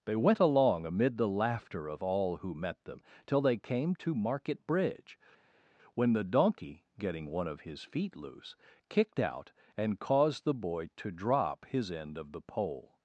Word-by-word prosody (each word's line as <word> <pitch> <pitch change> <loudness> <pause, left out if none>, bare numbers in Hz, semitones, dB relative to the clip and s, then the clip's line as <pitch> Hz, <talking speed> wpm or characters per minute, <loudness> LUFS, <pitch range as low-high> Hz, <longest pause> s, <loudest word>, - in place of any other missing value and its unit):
They 110 - -1
went 210 - +5
along 135 - +6
amid 115 +9 +2
the 115 - +3
laughter 105 -5 -2
of 75 0 -8
all 95 -2 0
who 95 -1 -7
met - - -6
them - - -13 0.3
till 140 0 +3
they 130 -4 +4
came 130 - -1
to 165 -1 -3
Market 145 -8 -2
Bridge, 175 +5 -1 0.8
when 120 -1 +4
the 105 -2 +1
Donkey, 90 - +2
getting 85 -7 -4
one 85 +3 -3
of 75 -1 -8
his 75 -4 -11
feet 185 +7 -5
loose, - - -13 0.3
kicked 215 +1 +2
out - - -2 0.2
and 105 -2 -1
caused 140 +2 +3
the 150 - +2
Boy 85 -8 -5
to 105 - -7
drop 110 +11 0
his 125 -8 -2
end 80 -3 -8
of 75 -2 -10
the - - -11
pole. - - -5
110 Hz, 180 wpm, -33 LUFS, 85-140 Hz, 0.8 s, along